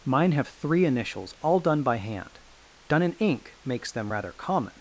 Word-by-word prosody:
Mine 155 +7 +4
have 140 -5 +1
three 170 +4 +2
initials 110 - -2
all 170 +5 +4
done 155 -4 +2
by 120 -3 +2
hand. 105 -3 -9 0.5
Done 150 +2 +4
in 175 -1 +2
ink 215 -2 -1
makes 125 -3 -4
them 110 -3 -4
rather 105 -1 -4
common, - - -2
135 Hz, 185 wpm, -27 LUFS, 110-165 Hz, 0.5 s, Mine